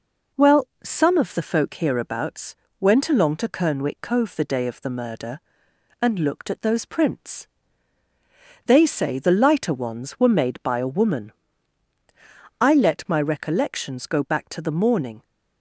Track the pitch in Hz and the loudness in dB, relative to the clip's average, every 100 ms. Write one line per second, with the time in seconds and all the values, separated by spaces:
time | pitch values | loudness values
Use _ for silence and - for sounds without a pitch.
0 | _ _ _ - 285 294 - _ - - | _ _ _ 2 6 6 2 _ -14 0
1 | 320 359 208 - - 156 139 - 160 123 | 2 4 0 -4 -2 -2 -2 -2 -2 -2
2 | 117 117 135 - - - _ _ 190 233 | -2 -4 -6 -8 -18 -20 _ _ 2 2
3 | 285 269 156 156 226 - 175 139 143 - | 2 2 2 0 -6 -2 -2 0 -4 -6
4 | - 240 226 - 151 131 123 - 131 123 | -4 -2 -2 -4 -4 -2 -4 -6 -8 -6
5 | 120 113 117 135 _ _ _ _ _ _ | -8 -8 -10 -12 _ _ _ _ _ _
6 | 240 196 147 - - - 220 226 - - | -2 0 -2 -2 -8 -4 -2 -2 -4 0
7 | 294 - - - - _ _ _ _ _ | 0 -2 -14 -18 -20 _ _ _ _ _
8 | _ _ _ _ - - - 269 320 - | _ _ _ _ -20 -14 4 4 4 0
9 | 151 127 180 185 269 302 - 127 120 113 | -4 0 2 4 4 2 -2 -4 -4 -8
10 | 131 - 247 196 127 - 131 123 127 147 | -12 0 2 4 0 -2 -2 -2 -2 0
11 | 226 139 101 _ _ _ _ _ _ _ | 0 -2 -6 _ _ _ _ _ _ _
12 | _ _ - - - _ 247 302 185 147 | _ _ -20 -20 -20 _ 4 4 4 0
13 | - 160 147 147 - 175 285 - - 127 | -2 -2 0 -4 -4 -4 -4 -6 -10 -10
14 | - 151 139 151 _ - 160 156 226 220 | -4 -4 -2 -4 _ -8 -6 0 0 0
15 | 127 110 _ _ _ _ | -4 -12 _ _ _ _